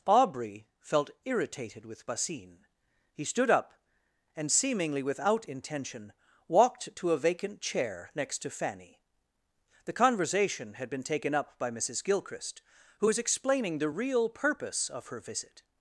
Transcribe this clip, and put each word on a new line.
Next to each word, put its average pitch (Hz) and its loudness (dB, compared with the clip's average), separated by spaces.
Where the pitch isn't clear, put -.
Aubrey 131 2
felt 147 0
irritated 127 -4
with 110 -14
Basine. 107 -6
He 151 -8
stood 233 2
up 160 4
and 151 -4
seemingly 165 2
without 196 2
intention 131 -8
walked 226 4
to 175 0
a 156 4
vacant 180 0
chair 104 -4
next 139 -4
to 143 -6
Fanny. 98 -8
The 175 -8
conversation 190 2
had 123 -8
been 131 -6
taken 147 -2
up - -2
by 123 -2
Missus 117 -6
Gilchrist - -4
who 208 4
was 214 4
explaining 233 0
the 151 0
real 233 0
purpose - -2
of 135 -10
her 117 -8
visit. - -12